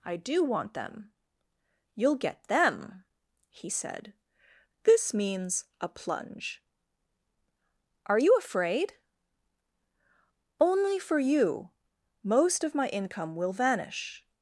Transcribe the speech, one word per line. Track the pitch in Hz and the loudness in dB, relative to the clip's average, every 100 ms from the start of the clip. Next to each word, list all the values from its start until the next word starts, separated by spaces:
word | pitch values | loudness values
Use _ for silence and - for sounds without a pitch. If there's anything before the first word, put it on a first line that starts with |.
I | 180 175 | -6 -8
do | 240 330 | 0 0
want | 294 190 - | 2 0 -4
them." | - 107 - 208 _ _ _ _ _ _ _ _ | -8 -10 -12 -20 _ _ _ _ _ _ _ _
"You'll | - 254 277 | 0 2 2
get | 156 - - | -2 -6 -2
them," | 254 320 107 - 190 _ _ _ _ _ | 2 2 0 -12 -18 _ _ _ _ _
he | - - | -14 -8
said. | - - - - _ _ _ _ - _ _ | -8 -8 -12 -14 _ _ _ _ -20 _ _
"This | - 453 - | 6 6 4
means | 214 202 190 185 - - _ | -2 -2 -4 -4 -6 -8 _
a | 175 | -12
plunge." | - - 160 - - - - _ _ _ _ _ _ _ _ _ _ _ _ _ _ - | -8 -6 -6 -6 -12 -12 -12 _ _ _ _ _ _ _ _ _ _ _ _ _ _ 0
"Are | 208 | 4
you | 311 480 | 6 4
afraid?" | - 190 175 226 392 - _ _ _ _ _ _ _ _ _ _ _ _ _ _ _ _ | 4 -2 0 0 -2 -8 _ _ _ _ _ _ _ _ _ _ _ _ _ _ _ _
"Only | 339 381 392 392 | 2 4 0 -2
for | - 302 | 0 0
you! | 269 302 196 - 180 _ _ _ _ _ | 2 2 2 0 -10 _ _ _ _ _
Most | 196 233 349 - | 0 4 4 0
of | 311 294 | -2 -2
my | 269 | -2
income | 202 190 - 160 | -4 -6 -6 -8
will | 165 180 | -4 -4
vanish. | 190 254 220 - - - - _ _ | 0 0 0 -4 -10 -12 -16 _ _